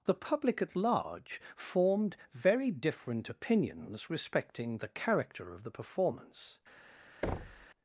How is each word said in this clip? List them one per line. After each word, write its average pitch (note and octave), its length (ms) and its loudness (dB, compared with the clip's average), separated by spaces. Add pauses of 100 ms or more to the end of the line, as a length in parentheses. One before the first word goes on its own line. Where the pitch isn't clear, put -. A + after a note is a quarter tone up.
The F#3 100 4
public C#4 480 0
at - 120 -6
large E3+ 640 -2 (160)
formed F#3+ 600 2 (140)
very A#3 400 4
different B2 580 -2
opinions G#2+ 800 0
respecting A#2+ 720 -2
the A2 80 -6
character A#2+ 680 -2
of F#2 100 -16
the A#2 80 -8
performance. - 880 -4 (1300)